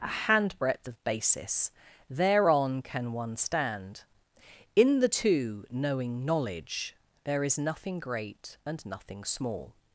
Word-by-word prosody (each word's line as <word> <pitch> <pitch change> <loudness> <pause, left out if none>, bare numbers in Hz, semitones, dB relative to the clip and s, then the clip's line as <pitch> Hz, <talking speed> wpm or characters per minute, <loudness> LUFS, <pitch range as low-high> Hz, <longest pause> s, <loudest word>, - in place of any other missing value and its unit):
A - - -5
handbreadth 200 - +1
of 120 -3 -13
basis: 110 0 +1 0.4
thereon 150 -5 +4
can 125 -2 -6
one 115 -1 -6
stand. 110 - -2 0.7
In 265 +5 +7
the 250 -1 +5
two 130 - +1
knowing 130 -1 -3
knowledge 130 - -3 0.3
there 145 0 -1
is 140 -1 +2
nothing 160 +5 -4
great 115 -7 -8
and 150 +1 -7
nothing 100 0 -12
small." - - -4
130 Hz, 120 wpm, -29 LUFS, 115-160 Hz, 0.7 s, In